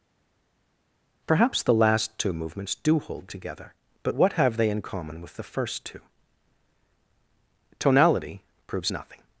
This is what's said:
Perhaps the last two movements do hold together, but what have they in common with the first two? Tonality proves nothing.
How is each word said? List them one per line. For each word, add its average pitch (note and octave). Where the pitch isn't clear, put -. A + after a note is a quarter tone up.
Perhaps F#3+
the B2
last A2
two F#2
movements E2
do D#3
hold -
together, F2
but B2
what F3
have B2
they A2+
in G#2
common E2
with F2
the -
first -
two? -
Tonality C3
proves F#2
nothing. -